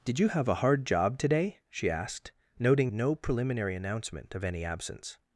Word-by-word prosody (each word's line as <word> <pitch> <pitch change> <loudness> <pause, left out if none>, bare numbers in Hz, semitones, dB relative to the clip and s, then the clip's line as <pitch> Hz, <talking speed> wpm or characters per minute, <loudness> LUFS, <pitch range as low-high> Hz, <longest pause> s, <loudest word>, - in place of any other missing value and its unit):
"Did 120 -1 -2
you 215 +3 +6
have 150 - 0
a 105 +3 +2
hard 135 0 +5
job 130 -1 +2
today?" 155 +7 +2
she - - -2
asked, - - -4 0.3
noting 130 +2 +5
no 120 +7 +1
preliminary 120 -9 -2
announcement 100 +4 -6
of 95 0 -4
any 85 -2 -4
absence. 85 -1 -7
125 Hz, 180 wpm, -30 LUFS, 100-140 Hz, 0.3 s, you